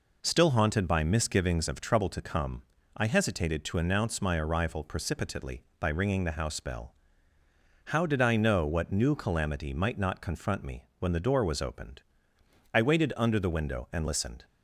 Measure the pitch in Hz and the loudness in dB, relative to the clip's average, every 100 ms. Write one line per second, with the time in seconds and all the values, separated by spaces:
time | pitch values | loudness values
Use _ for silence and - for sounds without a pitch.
0 | _ _ - - 170 120 107 110 87 82 | _ _ -2 4 4 6 4 2 2 2
1 | 78 107 - 98 90 85 80 73 - 113 | 4 2 2 2 2 0 -2 -6 0 0
2 | 92 - - - 67 62 - _ _ - | 0 -6 -6 -4 -4 -8 -14 _ _ -4
3 | 107 180 - 92 82 78 - 90 85 98 | 0 2 0 -2 -2 -2 -2 -2 2 2
4 | 113 - 95 85 78 82 82 80 73 82 | 0 -2 -2 0 0 0 -2 -4 -6 -6
5 | - 147 - - 65 62 _ _ 78 78 | -6 -6 -6 -6 -10 -12 _ _ -4 0
6 | 101 95 87 80 78 - 73 60 57 _ | 0 0 -2 -2 -6 -6 -8 -10 -12 _
7 | _ _ _ _ _ _ _ _ - 151 | _ _ _ _ _ _ _ _ -4 -2
8 | 175 139 123 113 110 98 76 82 82 98 | 0 2 4 4 4 4 2 0 0 2
9 | 131 143 - 82 76 71 73 67 101 113 | 2 0 0 0 0 -4 -6 -2 -2 0
10 | 95 - - 82 - 98 69 64 _ _ | -4 -4 -8 -6 -4 -4 -6 -12 _ _
11 | 90 85 107 135 95 71 65 - 57 67 | -2 0 2 2 0 -2 -4 -8 -16 -16
12 | _ _ _ _ _ _ _ 117 117 160 | _ _ _ _ _ _ _ 2 4 4
13 | 147 - 117 107 92 80 73 62 - 82 | 2 2 2 2 2 0 -2 -6 -4 -4
14 | 78 76 62 57 - _ | -2 -2 -6 -10 -20 _